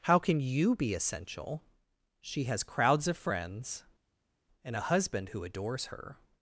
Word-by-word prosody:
"How 170 +1 +9
can 175 -3 +3
you 145 - +3
be 120 - 0
essential? - - -3 0.6
She 145 - -3
has 130 - 0
crowds 150 +3 +4
of 175 - +2
friends, 100 - -4 0.8
and - - -7
a - - -2
husband 170 - +2
who 105 -2 -7
adores 105 +8 -4
her." - - -13
130 Hz, 150 wpm, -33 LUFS, 105-170 Hz, 0.8 s, How